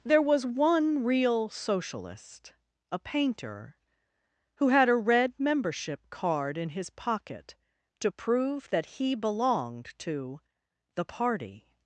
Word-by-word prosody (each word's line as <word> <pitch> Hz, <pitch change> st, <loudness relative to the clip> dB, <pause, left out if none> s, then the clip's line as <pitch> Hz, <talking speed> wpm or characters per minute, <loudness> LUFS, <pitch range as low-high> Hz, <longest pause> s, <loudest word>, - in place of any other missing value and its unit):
There 305 Hz, 0 st, +6 dB
was 290 Hz, -3 st, +3 dB
one 305 Hz, +2 st, +3 dB
real 245 Hz, -2 st, +2 dB
socialist, 120 Hz, -, -6 dB, 0.4 s
a 180 Hz, -, -2 dB
painter, 180 Hz, -, -4 dB, 0.8 s
who 280 Hz, -2 st, +3 dB
had 265 Hz, -1 st, +7 dB
a 240 Hz, -1 st, +4 dB
red 240 Hz, +3 st, +5 dB
membership 270 Hz, -, -1 dB
card 150 Hz, -4 st, -2 dB
in 165 Hz, 0 st, -4 dB
his 180 Hz, +3 st, -7 dB
pocket 225 Hz, -4 st, -6 dB, 0.5 s
to 210 Hz, -, +1 dB
prove 260 Hz, +7 st, -1 dB
that 160 Hz, -, -2 dB
he 265 Hz, 0 st, 0 dB
belonged 215 Hz, -, -1 dB
to 145 Hz, -4 st, -7 dB, 0.5 s
"the 175 Hz, -, -2 dB
Party." 200 Hz, -, -4 dB
230 Hz, 120 wpm, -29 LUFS, 160-265 Hz, 0.8 s, had